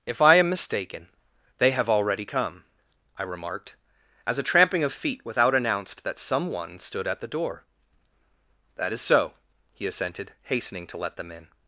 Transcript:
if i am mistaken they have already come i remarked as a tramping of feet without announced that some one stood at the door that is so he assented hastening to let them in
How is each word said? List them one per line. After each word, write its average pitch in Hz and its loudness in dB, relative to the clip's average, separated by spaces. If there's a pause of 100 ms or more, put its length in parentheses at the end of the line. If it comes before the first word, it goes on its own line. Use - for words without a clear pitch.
if 120 -4
i 156 10
am 175 6
mistaken 98 -6 (500)
they 131 6
have 127 0
already 104 2
come 101 -6 (520)
i 98 -6
remarked 90 -8 (500)
as 123 0
a 135 -4
tramping 175 4
of 139 0
feet - -8
without 123 4
announced 110 -2
that - -6
some 156 -2
one 87 -8
stood 95 -6
at 92 -4
the 117 -10
door 147 -6 (1120)
that 92 -4
is - -6
so 117 4 (400)
he 101 -6
assented 101 -6 (100)
hastening 101 -6
to - -12
let 85 -6
them 85 -12
in 82 -16 (200)